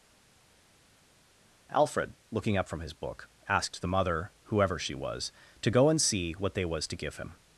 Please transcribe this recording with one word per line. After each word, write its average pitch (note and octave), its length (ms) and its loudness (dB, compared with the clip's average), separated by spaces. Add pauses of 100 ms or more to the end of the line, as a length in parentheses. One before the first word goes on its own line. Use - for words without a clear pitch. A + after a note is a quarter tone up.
(1700)
Alfred, C#3+ 420 2 (160)
looking G#2+ 260 0
up F#2 120 0
from D#2+ 120 -8
his D2 120 -10
book, - 360 -10 (200)
asked - 360 0
the F#2 60 -4
mother, F2+ 460 0 (120)
whoever F#2+ 340 2
she - 160 -6
was, B1+ 380 -6 (300)
to A#2+ 80 2
go B2 200 6
and D#3+ 120 4
see F2 320 0
what F#2+ 220 -4
they F#2+ 100 0
was D#2+ 240 -2
to F#2 80 -8
give D2+ 200 -8
him. E2 180 -12 (240)